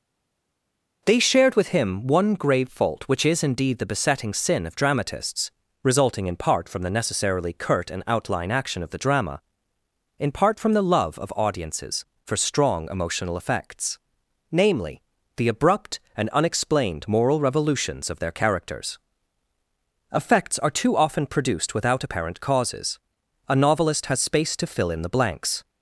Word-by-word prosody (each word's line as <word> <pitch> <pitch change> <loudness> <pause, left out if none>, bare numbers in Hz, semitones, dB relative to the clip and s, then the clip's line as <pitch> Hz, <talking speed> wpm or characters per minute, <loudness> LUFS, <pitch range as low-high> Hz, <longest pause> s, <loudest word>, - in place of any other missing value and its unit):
They 210 +5 +6
shared 260 +2 +6
with 205 -5 +3
him 100 - -1
one 185 +10 +4
grave 135 -7 +1
fault - - -2
which 135 +2 +1
is 160 +1 +3
indeed 135 -3 0
the - - -4
besetting 110 0 0
sin 85 -4 0
of 85 - -14
dramatists, 140 -3 -1 0.3
resulting 125 -7 +3
in 90 - -4
part - - 0
from 90 - -7
the 90 - -3
necessarily 95 -6 -1
curt - - -1
and 95 +1 -9
outline 100 -5 -2
action 130 -9 -2
of 75 - -12
the - - -9
drama, 140 0 0 0.8
in 145 0 -1
part 210 +7 +2
from 220 -1 +2
the 210 -2 +3
love 175 -2 +2
of 95 - -9
audiences 90 -7 -3 0.2
for - - -4
strong 105 - +2
emotional 90 -1 -3
effects; 90 - -3 0.5
namely, 165 - +2 0.4
the 120 - +1
abrupt 160 - +2 0.2
and 105 0 -2
unexplained 145 - +1
moral 120 +8 +3
revolutions 140 - 0
of - - -8
their - - -4
characters. - - -2 1.1
Effects - - +2
are - - +1
too 245 -2 +1
often 150 -2 +2
produced 130 -3 -1
without 120 +4 0
apparent 85 0 -6
causes; 130 -5 -1 0.5
a 135 - +2
novelist 150 +2 +3
has 130 -2 0
space 155 +2 +1
to 175 - -3
fill 90 - -2
in 80 -1 -5
the 85 - -6
blanks. - - 0
130 Hz, 155 wpm, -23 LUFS, 95-155 Hz, 1.1 s, They